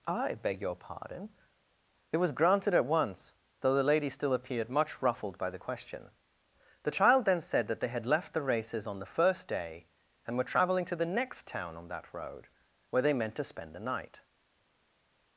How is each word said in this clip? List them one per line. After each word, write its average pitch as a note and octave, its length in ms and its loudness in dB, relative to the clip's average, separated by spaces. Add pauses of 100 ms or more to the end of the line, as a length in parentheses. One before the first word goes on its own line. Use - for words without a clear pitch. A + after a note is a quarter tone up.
"I G#3+ 260 -2
beg G2 280 -2
your F2+ 140 -2
pardon." - 540 -12 (800)
It D#3+ 60 0
was F3 140 2
granted F3+ 420 4
at C#3+ 140 4
once, C#3 480 0 (240)
though C3+ 160 4
the C#3 80 4
lady D3 260 4
still C3+ 240 0
appeared B2 340 -2
much C#3+ 320 -2
ruffled A2 380 0
by F#2 140 -2
the F#2 80 -10
question. D2+ 500 -8 (720)
The D3 160 -2
child A#3 280 6
then F3+ 140 2
said A#2+ 280 0
that A2+ 140 -2
they B2 60 0
had A#2 200 -4
left D#3 260 0
the D#3 80 0
races A2+ 460 -2
on G2+ 100 -4
the F#2+ 160 -10
first F3+ 340 2
day, E2+ 380 -4 (400)
and A#2+ 140 -2
were B2+ 140 -4
travelling F#3 320 2
to F3+ 100 -4
the E3 100 0
next A3 400 -4
town F2 320 -6
on E2+ 120 -12
that E2+ 260 -10
road, C#2+ 320 -10 (420)
where B2 140 2
they D3 100 4
meant A2 220 -2
to D3 80 -4
spend E2 320 -10
the F2+ 40 -12
night. A2 440 -8 (1120)